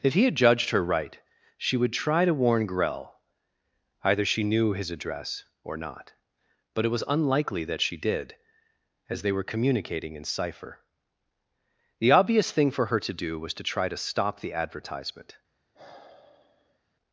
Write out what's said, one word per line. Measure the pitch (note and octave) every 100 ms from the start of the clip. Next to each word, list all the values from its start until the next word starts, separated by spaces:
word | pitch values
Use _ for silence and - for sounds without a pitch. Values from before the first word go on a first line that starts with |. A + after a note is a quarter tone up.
If | C#3
he | D3
had | B3+
judged | D#3 B2 A#2+ -
her | A2
right, | F2 E2 D2 - _ _ _ _
she | - B2+
would | A#2+
try | - - D#3+
to | F3+
warn | D3+ B2 A2+
Grell. | G#2 F#2 D#2+ C#2 C2 _ _ _ _ _ _ _ _ _
Either | G2 G2+
she | G2+ -
knew | G#2 A2 A2
his | G2 F2
address | E2 E2 D2 D2 - _ _
or | - D#2+
not, | D#2 C2+ - _ _ _ _ _ _
but | -
it | A2+
was | A#2 -
unlikely | D3+ D3 C3+ D3 F#2+
that | D#2+ D#2+
she | - D#2+
did, | G#2+ F2 C#2 - _ _ _ _ _ _ _
as | F#2
they | G2+
were | G2
communicating | F#2+ A2+ C3 A#2+ - E2 D#2
in | D#2
cipher. | D2+ - F2+ - - - _ _ _ _ _ _ _ _ _ _ _ _
The | A#2
obvious | D#3 F#3+ A3+ -
thing | - C#3+
for | B2 A2+
her | A2
to | -
do | F2+ E2 D#2+
was | D#2+
to | -
try | E2 - F#2
to | E2
stop | - - G2+ -
the | F#2
advertisement. | E2 D#2+ E2 - C#2+ C#2 - - - _ _ _ _ - - - - - _ _ _ _ _ _ _ _